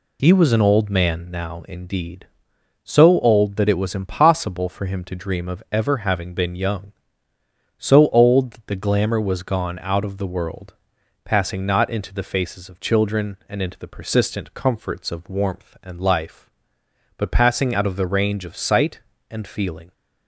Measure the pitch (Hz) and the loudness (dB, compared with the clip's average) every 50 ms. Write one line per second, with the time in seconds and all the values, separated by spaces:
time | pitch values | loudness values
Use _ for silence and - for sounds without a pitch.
0 | _ _ _ _ 123 160 196 190 170 135 117 110 107 101 101 107 107 101 101 95 | _ _ _ _ 4 4 6 6 4 4 4 4 4 4 4 4 2 2 0 2
1 | 90 87 82 85 87 87 87 87 85 82 82 85 82 - 87 90 90 90 98 92 | 2 2 0 -4 -8 -8 -8 -8 -6 -6 -8 -12 -12 -12 -12 -12 -8 -6 -6 -6
2 | 85 85 90 90 - _ _ _ _ _ _ _ _ _ _ _ _ - - - | -6 -8 -12 -14 -18 _ _ _ _ _ _ _ _ _ _ _ _ 0 6 8
3 | 156 175 180 - - 120 110 104 104 101 101 104 104 101 95 82 95 92 - 98 | 8 8 8 6 4 4 4 4 2 2 0 0 2 2 2 0 -2 -4 -4 -6
4 | 95 - - - 151 165 160 - - 104 87 90 92 90 - - 98 92 95 92 | -8 -8 0 4 4 4 4 4 -2 -6 -4 -4 -6 -6 -6 -6 -6 -4 -4 -6
5 | 90 - 92 90 - 98 95 87 87 90 90 95 - _ - 110 110 139 143 120 | -6 -8 -10 -8 -4 -4 -4 -4 -4 -6 -8 -8 -8 _ -2 -2 0 0 -2 -2
6 | 98 98 92 87 87 90 87 87 90 87 90 90 95 98 104 98 98 101 _ _ | 0 -2 -2 -2 -4 -8 -4 -4 -4 -4 -2 -2 -2 -2 -2 -4 -8 -16 _ _
7 | _ _ _ _ _ _ _ _ _ _ _ _ _ _ _ _ - - 139 147 | _ _ _ _ _ _ _ _ _ _ _ _ _ _ _ _ 2 6 6 6
8 | 151 - - 117 120 123 123 135 131 123 - - _ - 101 92 95 101 101 101 | 6 6 6 6 6 6 6 4 2 0 -10 -18 _ -8 -8 -4 0 0 2 2
9 | 104 110 117 110 107 98 95 90 90 - 98 92 90 87 87 92 - 95 98 101 | 2 0 0 -2 0 -2 -4 -4 -4 -4 -4 -4 -2 -4 -6 -8 -4 -2 -2 -2
10 | 101 101 98 95 101 90 90 90 85 82 - - 101 - _ _ _ _ _ _ | -2 -4 -6 -6 -6 -4 -2 -4 -4 -4 -6 -10 -16 -20 _ _ _ _ _ _
11 | _ _ _ _ _ - 113 104 95 - - 95 95 98 98 101 117 - 113 110 | _ _ _ _ _ 0 0 0 0 -2 -6 -4 -2 0 0 0 0 0 -2 -8
12 | 98 - - 95 92 - - 95 92 - - 98 92 - 90 _ - - 117 110 | -8 -6 -8 -10 -8 -4 -4 -4 -4 -4 -8 -16 -18 -18 -20 _ -4 0 0 2
13 | 110 98 104 107 104 104 95 _ _ _ 101 101 95 90 - _ - - - - | 2 0 -2 -4 -4 -6 -10 _ _ _ -6 -6 -6 -6 -6 _ -16 -14 -14 -14
14 | 101 - - 127 113 - - 101 85 - _ - - 131 120 - _ - - - | -10 0 0 0 0 0 -6 -10 -12 -12 _ -4 -2 -2 -2 -2 _ -8 -8 -8
15 | - - 87 82 - - 92 98 101 95 90 _ _ _ _ - - 92 87 87 | -8 -8 -8 -8 -10 -8 -4 -2 -2 -2 -4 _ _ _ _ -20 -16 -16 -10 -4
16 | 92 95 92 82 80 80 - _ _ _ _ _ _ _ _ _ _ _ _ _ | 0 0 0 0 -2 -8 -16 _ _ _ _ _ _ _ _ _ _ _ _ _
17 | _ _ _ - 104 92 - 139 120 123 120 - 139 127 117 101 101 101 92 95 | _ _ _ -6 -6 0 2 4 4 4 2 2 -4 -2 -2 -2 -2 -2 -2 -2
18 | 95 87 95 98 101 101 101 98 90 85 - - - - 107 107 147 160 - - | -2 -2 0 -2 -2 -2 -4 -6 -8 -10 -12 -10 -2 0 2 2 2 0 -4 -12
19 | _ _ _ _ _ _ 113 110 101 - - - 98 90 80 82 85 90 _ _ | _ _ _ _ _ _ -10 -10 -10 -8 -6 -4 -4 -4 -4 -10 -16 -20 _ _
20 | _ _ _ _ _ | _ _ _ _ _